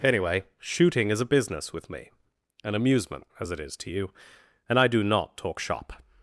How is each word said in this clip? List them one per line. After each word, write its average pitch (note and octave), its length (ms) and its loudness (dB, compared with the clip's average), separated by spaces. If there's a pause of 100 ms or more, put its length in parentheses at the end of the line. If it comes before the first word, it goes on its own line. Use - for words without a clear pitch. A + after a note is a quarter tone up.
Anyway, F#2+ 400 2 (160)
shooting C3 520 2
is G#2+ 100 0
a B2 40 0
business A#2+ 460 0
with - 180 -12
me, D#2 200 -12 (540)
an G#2 120 -2
amusement, A2+ 500 0 (140)
as F2 120 -6
it E2 80 -6
is C#2+ 180 -10
to - 140 -12
you, F#2+ 220 -4 (580)
and B2 100 4
I B2+ 80 6
do A2+ 160 2
not G2+ 340 0
talk F2 220 -6
shop." - 440 -8 (200)